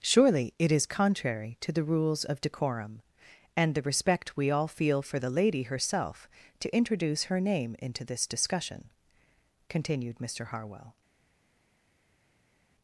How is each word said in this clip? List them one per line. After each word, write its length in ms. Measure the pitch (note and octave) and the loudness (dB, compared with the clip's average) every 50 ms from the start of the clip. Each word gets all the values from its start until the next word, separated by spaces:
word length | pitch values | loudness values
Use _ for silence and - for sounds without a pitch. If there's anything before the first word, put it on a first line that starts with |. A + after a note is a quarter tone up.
"Surely 520 | - - - A3+ C4+ C#4 F#3+ C#3 A#2+ - _ | 0 6 8 8 8 8 6 4 0 -2 _
it 140 | - E3 D#3 | 0 4 4
is 160 | D#3 D3 - | 4 4 2
contrary 680 | - - - G3 G3+ G3 - - B2+ A2+ A2 G#2+ A2+ A#2 _ | 0 0 2 2 2 2 0 -2 -4 -4 -4 -6 -10 -10 _
to 100 | - - | -8 -2
the 120 | D3 E3 D3+ | -2 -2 0
rules 420 | D3+ E3 D#3+ D#3 D#3 D#3 D3 - | 2 2 2 2 2 0 -2 -2
of 160 | - D3+ - | -4 -4 -2
decorum 600 | - D3 - - D3+ C#3 A#2+ A2+ G#2 G#2+ A2 A2 - _ _ _ - - - - _ _ _ | -2 -6 -2 0 -2 -2 -2 -4 -8 -10 -12 -16 -18 _ _ _ -20 -20 -20 -20 _ _ _
and 200 | E3+ E3 D#3+ C#3+ | 2 2 2 2
the 60 | D3+ C3 | 0 0
respect 520 | C#3+ C#3 - - F#3+ F3+ E3+ - - - | 0 -2 2 2 2 2 2 0 -8 -4
we 140 | - C#3 C#3 | -2 0 2
all 180 | C#3+ D3 D#3 | 2 2 0
feel 340 | D#3 - - D#3+ D3 C#3+ C#3 | -2 -2 0 2 2 2 2
for 180 | C#3 - - C#3 | -2 -4 -6 -4
the 100 | B2 B2+ | -4 -2
lady 340 | B2+ E3 G3 A3 F3 C3+ B2 | 0 2 2 2 2 0 -4
herself 640 | A2 C3+ B2 - - - F#3 B2+ D#2 - - - - _ - - - _ _ | -4 -4 -4 -2 -2 -2 -2 -2 -4 -6 -12 -20 -20 _ -20 -20 -20 _ _
to 160 | - - - | -8 -2 0
introduce 500 | A#3 A#3+ - A3+ F3 E3+ D#3 D3+ D3+ - | 0 2 2 0 0 0 0 0 -2 -2
her 140 | - F#3 F#3 | -2 0 0
name 360 | F#3 G#3 G3+ D#3+ A#2+ A2+ A2 - | 0 0 0 0 -2 -6 -8 -8
into 240 | - B2+ A#2 - A#2 | -10 -10 -8 -10 -8
this 220 | - B2 - - | -8 -4 -4 -4
discussion," 640 | - - - - - F#3+ E3+ - - - - - - _ _ _ _ _ _ _ _ _ _ _ _ _ _ _ _ | -4 -2 -4 -2 -2 -2 -4 -4 -6 -12 -14 -16 -20 _ _ _ _ _ _ _ _ _ _ _ _ _ _ _ _
continued 500 | - E3 C#3+ - D#3 C3+ B2 A#2+ A#2 - | -4 -4 -2 0 -2 -2 -2 -6 -8 -8
Mister 260 | B2 A#2 - - A#2 | -10 -10 -8 -10 -10
Harwell. 500 | - - A2+ A2 G#2 G2 G2+ - A2+ _ _ _ _ _ _ _ _ _ _ _ _ _ _ _ _ _ _ _ _ _ _ _ _ _ _ _ _ _ _ _ _ _ _ _ _ _ _ | -8 -8 -10 -10 -10 -14 -16 -18 -20 _ _ _ _ _ _ _ _ _ _ _ _ _ _ _ _ _ _ _ _ _ _ _ _ _ _ _ _ _ _ _ _ _ _ _ _ _ _